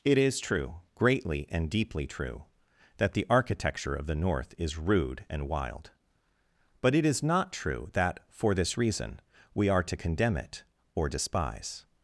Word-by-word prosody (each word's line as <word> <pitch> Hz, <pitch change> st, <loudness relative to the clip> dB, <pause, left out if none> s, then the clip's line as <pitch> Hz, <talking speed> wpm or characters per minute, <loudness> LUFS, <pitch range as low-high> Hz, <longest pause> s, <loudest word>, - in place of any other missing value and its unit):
It 140 Hz, -1 st, +6 dB
is 135 Hz, -1 st, +5 dB
true, 85 Hz, -9 st, -2 dB, 0.2 s
greatly 95 Hz, -, +2 dB
and 80 Hz, -2 st, -2 dB
deeply 90 Hz, -9 st, -1 dB
true, -, -, -8 dB, 0.5 s
that -, -, +2 dB
the -, -, 0 dB
architecture 70 Hz, -, +2 dB
of 70 Hz, +2 st, -6 dB
the 80 Hz, -, -1 dB
North 85 Hz, +2 st, -1 dB
is 80 Hz, -2 st, -3 dB
rude 80 Hz, -7 st, +1 dB
and 75 Hz, -2 st, -5 dB
wild; 75 Hz, -5 st, -5 dB, 0.9 s
but 125 Hz, +3 st, +5 dB
it 160 Hz, 0 st, +5 dB
is 150 Hz, -4 st, +4 dB
not 180 Hz, +5 st, +2 dB
true, -, -, -4 dB
that, -, -, +1 dB
for 105 Hz, -3 st, +1 dB
this 95 Hz, +1 st, +1 dB
reason, 115 Hz, -3 st, -1 dB, 0.3 s
we 100 Hz, 0 st, +3 dB
are 90 Hz, -2 st, +4 dB
to 85 Hz, -, -4 dB
condemn 105 Hz, +8 st, +1 dB
it, -, -, -10 dB, 0.3 s
or -, -, 0 dB
despise. -, -, -3 dB
95 Hz, 165 wpm, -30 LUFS, 80-125 Hz, 0.9 s, It